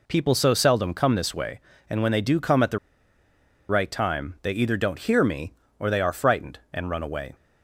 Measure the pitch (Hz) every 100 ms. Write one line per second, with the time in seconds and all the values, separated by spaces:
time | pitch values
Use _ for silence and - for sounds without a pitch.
0 | _ 170 143 131 139 117 143 120 92 85
1 | 139 110 85 82 58 - _ - _ 110
2 | 113 107 107 160 - 135 117 107 _ _
3 | _ _ _ _ _ _ - 101 95 -
4 | 101 76 71 - 95 98 117 107 104 90
5 | - 233 131 71 78 _ _ _ 104 101
6 | 90 - 131 98 69 - _ - 87 85
7 | 78 73 69 - _ _